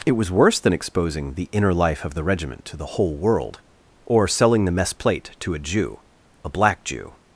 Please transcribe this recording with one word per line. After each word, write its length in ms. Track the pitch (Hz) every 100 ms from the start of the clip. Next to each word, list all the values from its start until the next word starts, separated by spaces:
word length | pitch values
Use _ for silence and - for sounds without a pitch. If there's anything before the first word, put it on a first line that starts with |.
It 100 | -
was 180 | 117 92
worse 280 | 90 180 -
than 140 | 110
exposing 640 | 87 - 92 85 76 69
the 140 | 71 87
inner 240 | 104 101
life 280 | 87 85 78
of 120 | 82
the 80 | 78
Regiment 420 | 78 92 76 60
to 120 | - 76
the 200 | 78 -
whole 200 | 92 73
world, 440 | 101 101 55 - _ _ _ _
or 240 | - 117 95
selling 380 | - 117 117
the 60 | 95
Mess 220 | 87 90
Plate 420 | - 120 87 - -
to 120 | -
a 60 | 78
Jew 400 | 73 104 65 52 _ _ _ _
a 60 | -
black 340 | 92 107 -
Jew. 300 | - 64 50 - _